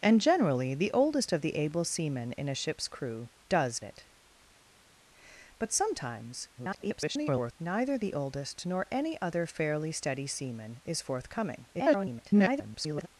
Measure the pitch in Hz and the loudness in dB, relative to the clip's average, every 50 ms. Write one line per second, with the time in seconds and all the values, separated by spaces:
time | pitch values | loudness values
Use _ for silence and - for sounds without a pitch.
0 | - 208 226 220 - 302 359 370 233 156 131 123 131 131 135 143 185 202 - 240 | 8 8 8 8 8 6 6 6 6 4 4 2 0 -2 0 0 0 2 4 4
1 | 269 311 302 285 226 - 185 156 143 156 - - 147 151 156 170 170 - - - | 4 4 4 0 0 2 0 0 0 0 0 0 0 0 0 0 -2 0 -2 -2
2 | 165 151 139 123 117 120 - - 143 143 135 - - - - - - - - - | -2 -2 -2 -2 -4 -6 -6 -4 -4 -4 -2 -2 -2 -4 -4 -4 -6 -8 -6 -6
3 | 143 123 113 113 120 117 _ _ - - 190 170 139 123 113 - 110 101 - - | -6 -6 -6 -6 -10 -12 _ _ -4 0 2 2 2 2 -2 -6 -8 -10 -16 -18
4 | - - - - _ _ - _ - _ - _ _ - - - - - - _ | -20 -20 -20 -20 _ _ -20 _ -20 _ -20 _ _ -20 -20 -20 -20 -20 -20 _
5 | _ - - - - - - - - - - - 226 220 - - 392 440 349 - | _ -20 -20 -20 -20 -20 -20 -20 -20 -20 -6 -6 -4 -2 0 0 2 0 0 -2
6 | - 120 117 107 113 120 123 - - - - - 127 185 196 - - 202 - - | -4 -6 -6 -8 -10 -10 -10 -12 -12 -14 -14 -10 -8 -8 -8 -4 -4 -4 -2 -2
7 | - 226 - 285 302 285 135 123 120 117 - - 165 170 185 220 254 269 277 247 | -4 -4 -2 -2 0 0 0 0 0 -4 -6 -8 -6 -2 0 0 0 0 0 0
8 | 214 196 - 147 139 139 135 139 139 - - - - 175 180 185 190 - - 262 | -2 -2 -2 -2 -4 -4 -4 -6 -8 -8 -10 -8 -4 -2 -2 -2 -2 -2 -2 -2
9 | 294 320 320 - 190 170 165 170 170 160 - - 160 151 151 151 156 160 156 - | -2 -2 -4 -4 -4 -2 0 -2 -2 -2 -2 -2 0 0 0 0 -2 -4 -6 -4
10 | - 151 135 139 139 139 - - 139 127 117 113 107 110 117 120 - - 156 - | -4 -4 -4 -4 -4 -6 -6 -6 -6 -6 -6 -8 -10 -12 -14 -12 -6 -6 -6 -4
11 | - - 135 127 - - - 226 220 165 117 - 120 - - 175 - 330 294 294 | -2 -4 -4 -4 -4 -6 -4 -4 -4 -4 -4 -8 -14 -10 -4 2 4 4 4 4
12 | 196 185 247 226 - - 202 208 196 185 269 285 - 104 113 - - 151 151 147 | 2 -2 -6 -8 0 6 8 8 8 8 4 0 -4 -8 -10 -8 -6 -4 -4 -4
13 | - - - | -6 -8 -16